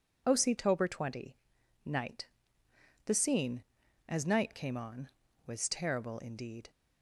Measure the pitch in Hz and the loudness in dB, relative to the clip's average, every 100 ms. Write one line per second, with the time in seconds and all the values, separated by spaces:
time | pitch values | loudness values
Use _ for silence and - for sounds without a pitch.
0 | _ _ - 262 - 233 202 180 185 - | _ _ 2 4 4 2 2 4 2 0
1 | 143 127 - - _ _ _ _ - 147 | -4 -4 -12 -16 _ _ _ _ -4 -2
2 | 120 - - _ _ _ _ _ - _ | -4 -10 -16 _ _ _ _ _ -20 _
3 | - 214 - 247 127 120 - _ _ _ | 0 2 4 2 2 -2 -10 _ _ _
4 | - 160 147 220 - - 143 123 113 120 | -4 -2 4 2 2 -4 -6 -4 -6 -10
5 | 135 _ _ _ - 117 - - 170 127 | -12 _ _ _ -10 -4 -4 -2 0 -2
6 | 117 113 120 113 117 113 - _ _ _ | -4 -8 -8 -10 -10 -10 -14 _ _ _